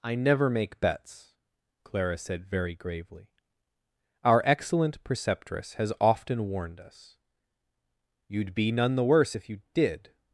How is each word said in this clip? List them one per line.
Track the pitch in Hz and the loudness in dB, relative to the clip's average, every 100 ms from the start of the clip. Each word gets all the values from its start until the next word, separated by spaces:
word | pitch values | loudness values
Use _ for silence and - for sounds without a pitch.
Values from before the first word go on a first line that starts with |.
"I | 117 | -4
never | 120 131 139 139 | 0 2 4 2
make | 117 104 - | 2 -2 0
bets," | 92 78 - - - _ _ _ _ _ | 0 0 -12 -20 -20 _ _ _ _ _
Clara | - 101 90 85 | -8 -2 -2 -4
said | - 90 92 | -6 -10 -4
very | 95 87 | -4 -4
gravely. | 85 87 85 85 85 - _ _ _ _ _ _ _ _ _ | -6 -8 -8 -12 -20 -20 _ _ _ _ _ _ _ _ _
"Our | 120 117 | 4 4
excellent | 139 147 - 170 160 - | 4 0 0 0 0 -4
preceptress | - 127 - 95 - 90 - | -6 -4 -2 -4 -4 -10 -8
has | - 107 - | -6 -4 4
often | 110 113 - 120 101 | 4 4 -2 -6 -4
warned | 98 85 85 | -6 -8 -12
us" | 92 - - _ _ _ _ _ _ _ _ _ _ _ _ | -20 -20 -20 _ _ _ _ _ _ _ _ _ _ _ _
"You'd | 104 98 | -6 -4
be | 92 107 | 0 0
none | 117 120 | 2 2
the | 131 | 2
worse | 123 160 135 110 | 4 4 4 -2
if | - | -10
you | 104 _ | -14 _
did!" | - 131 78 - _ _ | 0 0 -2 -16 _ _